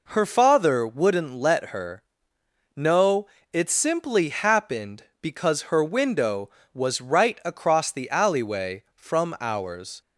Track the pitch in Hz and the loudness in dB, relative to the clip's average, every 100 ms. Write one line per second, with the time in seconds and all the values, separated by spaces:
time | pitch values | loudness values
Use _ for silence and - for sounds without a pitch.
0 | _ 214 208 - 262 285 165 127 113 123 | _ -2 0 4 6 6 4 2 -2 2
1 | 190 180 151 127 143 165 - 104 87 92 | 2 2 -4 -2 0 0 -2 -8 -8 -12
2 | _ _ _ _ _ _ _ - 156 175 | _ _ _ _ _ _ _ -4 2 4
3 | 196 196 208 _ _ 170 170 - 294 339 | 4 2 -4 _ _ -4 -2 0 0 -2
4 | 285 220 156 - 208 220 - 117 101 104 | 0 0 0 -2 2 0 0 -8 -8 -14
5 | _ _ 156 - 175 147 - 160 156 233 | _ _ -12 -2 -2 -2 0 0 2 0
6 | 277 170 117 101 101 _ _ 131 131 120 | 0 0 -2 -2 -10 _ _ -4 -4 -4
7 | 127 160 233 214 170 - 170 160 156 - | 0 2 2 -2 -12 -4 0 2 0 -8
8 | 127 151 208 147 107 101 92 95 _ _ | -4 0 0 0 -2 -4 -4 -8 _ _
9 | - 165 170 - 117 107 92 90 92 - | -4 -2 -2 -6 -6 -4 -6 -10 -14 -18
10 | _ | _